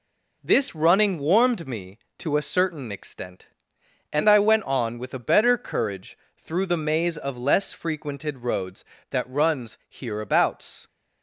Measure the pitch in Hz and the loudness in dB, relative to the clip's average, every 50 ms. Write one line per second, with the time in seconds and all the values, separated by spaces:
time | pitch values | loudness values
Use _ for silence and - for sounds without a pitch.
0 | _ _ _ _ _ _ _ _ - 139 147 143 139 - - 156 151 165 185 202 | _ _ _ _ _ _ _ _ 0 2 2 2 2 0 -2 2 4 4 6 6
1 | 214 208 185 151 139 147 180 220 247 254 240 180 160 135 123 104 92 92 98 _ | 4 0 0 -2 2 4 4 4 4 4 2 -2 -4 -6 -6 -6 -6 -10 -14 _
2 | _ _ _ _ - 156 143 147 143 - - 180 185 185 175 151 131 113 101 - | _ _ _ _ -4 0 0 0 0 0 2 2 0 0 -2 -6 -6 -8 -8 -10
3 | - - - - 95 92 90 _ - _ _ _ _ _ _ _ _ _ _ _ | -10 -14 -10 -10 -10 -10 -12 _ -20 _ _ _ _ _ _ _ _ _ _ _
4 | _ _ - - 214 214 208 208 208 214 220 220 - - 139 131 117 113 117 117 | _ _ -4 2 4 6 6 6 6 4 2 2 2 0 0 0 0 0 -2 -6
5 | 123 - - 123 113 - 160 202 220 247 247 240 - - - 131 113 104 98 92 | -8 -6 -8 -8 -2 2 2 4 4 2 0 0 -2 -4 -2 0 0 0 -2 -6
6 | 95 - - _ _ _ _ _ _ - 156 180 190 165 175 160 151 151 156 160 | -10 -14 -20 _ _ _ _ _ _ -4 -2 -2 0 0 0 -2 0 0 0 0
7 | 170 175 156 160 - 143 131 123 123 135 156 196 - - - - - 170 156 147 | 0 -2 -4 -4 -6 -6 -6 -2 0 2 2 2 2 -2 -6 -4 -4 -4 -4 -4
8 | - 147 143 139 - 151 143 127 120 120 110 101 92 92 92 - - _ - _ | -4 -8 -8 -4 -4 -6 -6 -2 -2 -2 0 0 -2 -6 -10 -14 -18 _ -20 _
9 | _ _ - 127 123 123 127 143 151 165 156 135 120 110 - _ _ _ - - | _ _ -4 -4 -4 -2 0 0 2 2 0 -2 -6 -10 -12 _ _ _ -14 -8
10 | 135 117 104 104 107 95 147 170 170 120 - _ - - - - - _ _ _ | -6 -4 -4 -4 -2 2 2 2 2 2 0 _ -10 -8 -8 -10 -12 _ _ _
11 | _ _ _ _ | _ _ _ _